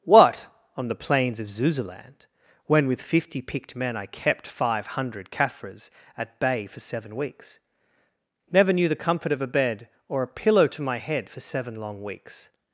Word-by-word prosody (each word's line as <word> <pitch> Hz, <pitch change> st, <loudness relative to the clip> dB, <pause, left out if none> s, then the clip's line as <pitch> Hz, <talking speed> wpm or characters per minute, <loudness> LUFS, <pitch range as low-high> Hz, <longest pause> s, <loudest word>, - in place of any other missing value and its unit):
"What! -, -, +9 dB, 0.3 s
on 130 Hz, -, -5 dB
the 115 Hz, -, -3 dB
plains 125 Hz, -5 st, +1 dB
of 110 Hz, -, -6 dB
Zuzuland, 115 Hz, -, -3 dB, 0.4 s
when 150 Hz, -2 st, +5 dB
with 130 Hz, -1 st, 0 dB
fifty 165 Hz, -3 st, 0 dB
picked 130 Hz, +1 st, -8 dB
men 125 Hz, -1 st, -3 dB
I 100 Hz, -2 st, -6 dB
kept -, -, -1 dB
five 110 Hz, -3 st, -1 dB
hundred 115 Hz, -8 st, -6 dB
Caffres -, -, -3 dB, 0.3 s
at 115 Hz, 0 st, -8 dB
bay 130 Hz, -5 st, +1 dB
for 100 Hz, -, -15 dB
seven 110 Hz, -2 st, -6 dB
weeks; 145 Hz, +1 st, -7 dB, 0.9 s
never 190 Hz, +1 st, +7 dB
knew 175 Hz, -2 st, +3 dB
the 155 Hz, -, +1 dB
comfort 165 Hz, -1 st, -1 dB
of 140 Hz, -2 st, 0 dB
a -, -, -2 dB
bed, 120 Hz, -4 st, 0 dB, 0.2 s
or 135 Hz, -2 st, -1 dB
a -, -, -4 dB
pillow 215 Hz, -, +5 dB
to 155 Hz, -, -9 dB
my 130 Hz, -3 st, -2 dB
head, 150 Hz, +5 st, -4 dB
for 130 Hz, -, -12 dB
seven 125 Hz, -5 st, -5 dB
long 105 Hz, -2 st, -9 dB
weeks!" 100 Hz, -1 st, -11 dB
130 Hz, 180 wpm, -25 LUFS, 115-145 Hz, 0.9 s, What